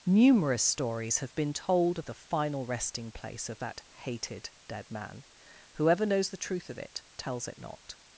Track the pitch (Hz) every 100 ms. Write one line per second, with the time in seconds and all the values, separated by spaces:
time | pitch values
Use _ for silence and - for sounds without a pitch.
0 | - 196 254 240 147 120 - - 123 113
1 | 113 - 127 - 147 143 - 180 175 175
2 | - - - 160 151 139 120 120 - -
3 | 117 - 110 110 - 110 117 - - -
4 | - 120 - 101 - - - 107 - 107
5 | 101 107 - - - - - - 156 180
6 | 214 196 190 - - 180 - 110 - -
7 | - - - 123 - - 120 - - -
8 | -